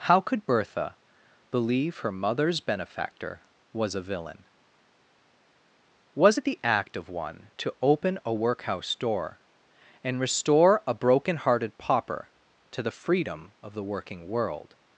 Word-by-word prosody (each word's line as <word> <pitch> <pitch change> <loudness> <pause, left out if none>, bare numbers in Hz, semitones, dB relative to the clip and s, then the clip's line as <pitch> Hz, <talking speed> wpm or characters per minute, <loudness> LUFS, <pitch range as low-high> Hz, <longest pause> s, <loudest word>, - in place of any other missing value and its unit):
How 175 +1 +8
could 215 +3 -3
Bertha 115 -5 -1 0.5
believe 125 +6 0
her 115 - -3
mother's 150 - 0
benefactor 95 - -6 0.3
was 110 -3 -2
a 95 - -4
villain? 90 -4 -9 1.7
"Was 200 - +7
it 290 - -2
the 280 +1 -1
act - - +2
of - - -8
one - - -9
to - - -4
open 150 +8 +3
a 115 - -2
workhouse 115 +2 -1
door, - - -3 0.6
and 130 0 -2
restore 155 - +6
a 120 - +2
broken 125 - +3
hearted 120 -6 +1
pauper - - -1 0.4
to - - -5
the - - -4
freedom 105 - -2
of 105 - -15
the 105 -1 -7
working 100 -3 -8
world 115 +2 -4
125 Hz, 135 wpm, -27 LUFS, 105-160 Hz, 1.7 s, How